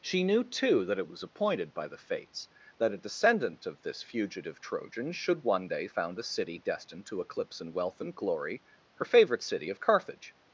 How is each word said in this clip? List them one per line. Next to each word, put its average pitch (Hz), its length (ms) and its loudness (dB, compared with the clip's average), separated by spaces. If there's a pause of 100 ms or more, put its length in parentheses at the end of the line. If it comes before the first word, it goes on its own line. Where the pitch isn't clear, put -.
She 185 200 0
knew 208 200 4
too 226 420 2
that 95 120 0
it 92 100 -2
was 85 140 -16
appointed 92 540 -2
by 78 120 -4
the - 100 -12
Fates - 520 -8 (280)
that 113 160 2
a 98 40 -8
descendant 120 680 2
of 80 160 -8
this - 200 -8
fugitive 92 600 -6
Trojan 120 500 -6
should 175 320 0
one 95 240 2
day 85 220 -4
found 90 320 -4
a - 40 -8
city 87 360 -4
destined - 480 -6
to 98 120 -6
eclipse - 420 -6
in 82 120 -10
wealth 90 260 -2
and 87 160 -8
glory 87 480 -2 (320)
her - 100 -2
favorite 180 360 6
city 80 300 -4
of 101 100 -4
Carthage. - 560 2 (180)